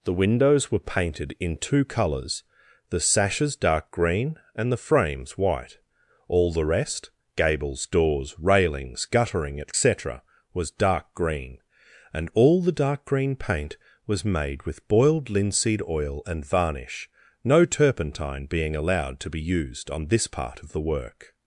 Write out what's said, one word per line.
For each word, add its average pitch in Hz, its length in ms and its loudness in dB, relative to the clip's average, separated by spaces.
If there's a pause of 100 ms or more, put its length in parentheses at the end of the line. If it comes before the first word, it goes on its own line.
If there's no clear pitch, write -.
The 92 100 -2
windows 120 580 4
were - 200 -2
painted 80 480 -2
in 82 180 -2
two 143 280 0
colours: 76 580 -2 (460)
the 90 100 -2
sashes 107 560 0
dark 78 360 0
green 98 480 0 (160)
and 123 180 0
the 117 100 -4
frames 73 540 0
white. 82 400 -2 (500)
All 87 240 4
the 80 140 0
rest 87 460 -2 (260)
gables, 73 480 0
doors, 76 540 2
railings, 78 680 2
guttering, 78 560 -2
et - 160 -8
cetera - 480 0 (300)
was 87 180 -4
dark 95 440 0
green; 73 440 -4 (540)
and 82 200 -6
all 160 300 6
the 170 160 0
dark 139 260 -2
green 135 300 -2
paint 76 400 -4 (320)
was 101 160 -2
made 76 400 -2
with - 240 -10
boiled 139 420 4
linseed 101 520 0
oil 73 440 -4
and 80 200 -6
varnish; 78 680 -2 (320)
no 156 220 6
turpentine 73 800 0
being 78 320 -2
allowed 73 440 -2
to - 120 -8
be 80 100 -6
used 78 480 -4
on 78 200 -6
this 110 180 2
part - 320 -8
of 76 140 -18
the 78 80 -4
work. 71 520 -6 (120)